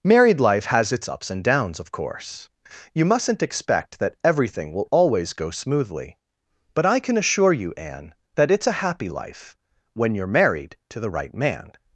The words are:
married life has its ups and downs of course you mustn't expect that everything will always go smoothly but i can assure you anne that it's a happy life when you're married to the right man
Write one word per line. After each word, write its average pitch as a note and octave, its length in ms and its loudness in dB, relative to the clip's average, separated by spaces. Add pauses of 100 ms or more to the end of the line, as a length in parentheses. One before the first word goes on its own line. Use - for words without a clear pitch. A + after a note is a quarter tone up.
married A3 360 6
life G#2 260 4
has A#2 260 2
its - 160 -4
ups - 220 -10
and F#2+ 140 -6
downs A#2+ 360 0
of E2+ 120 -12
course - 580 -10 (420)
you D#3+ 140 2
mustn't A3+ 380 0
expect - 560 -2
that G2+ 240 -2
everything A2+ 500 0
will F#2+ 160 -4
always B2+ 440 2
go E2 180 -6
smoothly G2+ 680 -6 (560)
but D#3+ 140 2
i A#3+ 120 2
can B3 180 -2
assure F#3+ 360 2
you G2 200 -2
anne D2+ 420 -14 (180)
that D3 160 2
it's G#3 160 2
a G#3 160 -2
happy E3 280 -4
life - 460 -12 (380)
when A2+ 220 0
you're F#2+ 100 -4
married G2 500 0 (140)
to - 100 -12
the G#2+ 120 -6
right C#2 240 -6
man A2+ 380 -4 (220)